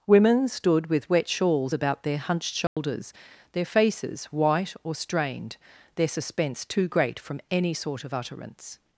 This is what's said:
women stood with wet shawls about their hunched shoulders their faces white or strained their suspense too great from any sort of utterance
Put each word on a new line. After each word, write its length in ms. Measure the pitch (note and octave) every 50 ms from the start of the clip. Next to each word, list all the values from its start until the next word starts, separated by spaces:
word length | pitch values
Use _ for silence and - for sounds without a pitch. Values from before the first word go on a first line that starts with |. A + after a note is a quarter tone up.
| _
women 400 | - G#3 G3+ G#3 A3 A#3 B3+ C4+
stood 400 | A#3+ - - - F#3 E3 D#3+ D#3+
with 220 | D#3 D#3+ D3 - -
wet 180 | F3+ E3+ D#3+
shawls 480 | - - - F#3 F3+ D#3+ C#3 C3 C3
about 300 | D#3 C3+ C#3+ C#3 C#3+ _
their 160 | - D3+ C#3+ C#3+
hunched 360 | C3+ - F3 E3+ - - -
shoulders 580 | - - - _ D#3 C#3+ D3 A#2+ - - - - - - - - - _ _
their 120 | _ F3 F3
faces 600 | - - A3 A3 A3 - - - - - A#2 -
white 480 | - - D3+ D3+ D3+ D3+ E3 F#3+ - - - _
or 100 | D#3+ D#3
strained 600 | - - - F#3 E3 D3+ C#3 B2 A#2+ A2+ A2 - _ _ - - - - _ _
their 120 | - E3 C#3+
suspense 560 | - D#3+ - - - - D#3+ C#3+ A#2+ - -
too 240 | _ - G3+ F#3 E3+
great 300 | - F3 C#3+ A#2+ A#2 -
from 220 | - - C#3+ C#3 _ _
any 240 | F#3 F3+ F3+ F3 D#3+
sort 300 | - - D#3 C#3 B2 -
of 100 | C3 C#3
utterance 640 | B2+ A#2 - - - A#2+ A2+ C3+ - - - - _ _ _ _